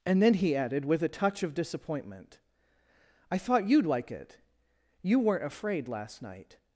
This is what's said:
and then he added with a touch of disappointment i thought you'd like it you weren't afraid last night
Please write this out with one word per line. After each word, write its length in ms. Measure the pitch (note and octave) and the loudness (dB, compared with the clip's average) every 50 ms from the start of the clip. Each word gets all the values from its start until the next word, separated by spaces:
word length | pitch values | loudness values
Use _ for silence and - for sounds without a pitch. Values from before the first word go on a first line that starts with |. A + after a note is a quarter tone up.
| _ | _
and 160 | F3+ F#3+ F#3+ | 2 4 6
then 140 | G#3 A#3 A3+ | 6 6 6
he 200 | F3 F#3+ E3 C#3+ | 4 2 2 2
added 300 | C3+ C3 A#2 C3 C#3+ C#3 | 0 0 0 -2 -2 2
with 180 | C#3+ D#3+ D#3 E3+ | 2 2 2 2
a 60 | D#3 | -2
touch 340 | - - G3+ G3+ G3 - F#3+ | -2 0 0 0 0 -2 -6
of 100 | D#3+ C#3 | -4 -4
disappointment 840 | E3 E3 - - D#3 - - D#3 C#3 - G2+ G2 F#2+ - _ - _ _ _ _ _ _ _ _ _ _ _ _ _ _ _ _ _ _ _ | -6 -6 -4 -6 -10 -6 -6 -6 -6 -6 -10 -14 -16 -16 _ -20 _ _ _ _ _ _ _ _ _ _ _ _ _ _ _ _ _ _ _
i 80 | F#3 | -6
thought 320 | F#3 - A#3+ B3 A#3 F#3+ G3+ | -4 0 2 2 2 4 4
you'd 160 | C4+ D#4 G#3 | 4 4 4
like 260 | D#3 C3+ B2 A#2+ - | 4 0 -2 -2 -6
it 280 | A2+ D#2 C2 - - _ _ _ _ _ _ _ _ _ _ _ _ _ - | -12 -12 -12 -16 -20 _ _ _ _ _ _ _ _ _ _ _ _ _ 0
you 160 | F3+ A3+ C4+ | 2 2 2
weren't 240 | A#3 G#3+ G3 E3+ C3 | 4 2 0 0 -4
afraid 440 | F#3 - - - G#3 G3+ D#3+ A#2+ | -8 -8 -6 -6 -4 -4 -4 -4
last 360 | B2 A#2+ G#2 G#2 A2 - - B2 | -6 -8 -8 -8 -10 -14 -14 -14
night 340 | G#2 F#2 F#2+ F2+ _ - _ _ _ _ | -14 -14 -14 -18 _ -20 _ _ _ _